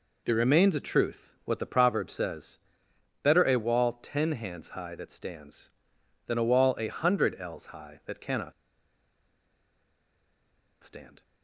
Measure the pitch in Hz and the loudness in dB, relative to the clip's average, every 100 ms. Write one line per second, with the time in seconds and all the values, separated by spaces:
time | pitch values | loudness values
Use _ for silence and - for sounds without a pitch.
0 | _ _ - 113 120 151 196 156 - 147 | _ _ -2 2 4 6 6 2 0 2
1 | 92 - - _ - 113 104 127 123 107 | 2 -2 -20 _ -6 -4 0 4 4 4
2 | 92 - 101 80 - - _ _ _ _ | -4 -4 -4 -4 -12 -20 _ _ _ _
3 | _ _ 143 160 139 127 110 120 123 - | _ _ 2 4 4 2 2 2 2 -2
4 | - 143 160 131 107 87 - - 87 85 | -6 -2 0 -2 -6 -8 -10 -10 -10 -10
5 | 85 - 95 82 73 - - _ _ _ | -12 -10 -10 -10 -14 -18 -20 _ _ _
6 | _ _ - 117 117 127 131 123 110 - | _ _ -4 -2 2 4 4 2 -6 -2
7 | 170 190 123 - 90 80 - 78 76 76 | 0 2 0 -2 -10 -10 -14 -14 -14 -14
8 | - 104 - 127 78 _ _ _ _ _ | -12 -10 -6 -6 -6 _ _ _ _ _
9 | _ _ _ _ _ _ _ _ _ _ | _ _ _ _ _ _ _ _ _ _
10 | _ _ _ _ _ _ _ _ - 76 | _ _ _ _ _ _ _ _ -16 -16
11 | 71 - _ _ | -16 -20 _ _